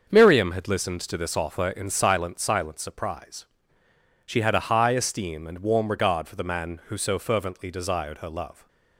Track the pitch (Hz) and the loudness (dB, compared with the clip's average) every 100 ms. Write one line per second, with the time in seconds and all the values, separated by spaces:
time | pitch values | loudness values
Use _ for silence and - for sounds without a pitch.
0 | _ 208 226 135 90 90 98 95 - 90 | _ 8 10 8 4 -2 -2 -2 -2 -6
1 | - 90 85 98 78 - 90 - 98 - | -6 -6 -4 -2 -4 -2 -4 -4 -6 0
2 | 107 95 85 - - 104 78 - - - | 2 2 -2 -6 -2 -2 -2 -10 -14 -8
3 | 107 85 - - - _ _ _ _ _ | -8 -8 -14 -20 -20 _ _ _ _ _
4 | _ _ - 117 110 101 - 113 120 127 | _ _ -4 0 2 0 2 4 4 2
5 | - - 90 78 80 87 101 113 107 101 | -2 -4 -6 -8 -10 -6 0 2 2 2
6 | 104 82 76 101 90 87 85 82 - 101 | 2 2 -4 -8 -4 -4 -6 -10 -10 -6
7 | - 95 - 107 92 92 92 90 90 87 | -2 -4 0 -2 -2 -8 -10 -6 -2 -2
8 | 76 78 85 82 80 - _ _ _ | -4 -10 -10 -10 -10 -14 _ _ _